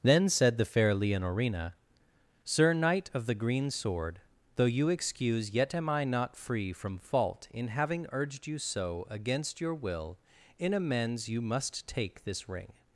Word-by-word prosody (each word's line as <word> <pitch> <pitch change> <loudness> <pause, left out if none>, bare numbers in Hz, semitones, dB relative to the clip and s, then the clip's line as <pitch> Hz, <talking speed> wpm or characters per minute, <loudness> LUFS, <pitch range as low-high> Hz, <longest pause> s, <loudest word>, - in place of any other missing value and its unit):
Then 160 +10 +8
said 125 -9 +6
the 115 - +3
fair 105 +1 +4
Leonorina, 100 -2 0 0.7
Sir 160 +2 +6
Knight 165 +4 +2
of 125 -4 -3
the 120 - +1
Green 125 +6 0
Sword, 90 -8 -3 0.4
though 125 - +5
you 135 +6 +3
excuse 115 -10 0
yet 130 +7 +2
am 165 -2 -1
I 150 -1 +2
not 125 -1 -1
free 105 -7 -4
from 95 +3 -7
fault 95 +1 -1
in 120 +2 -5
having 150 +7 -1
urged 140 +2 -4
you 155 0 -4
so 90 -10 -3
against 130 - -3
your 165 0 -1
will, 90 - -6 0.4
in 180 +3 0
amends 120 - -1
you 115 +1 -1
must 120 +4 -2
take 115 -8 -5
this 95 -2 -6
ring. 90 0 -9
120 Hz, 165 wpm, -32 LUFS, 100-145 Hz, 0.7 s, Then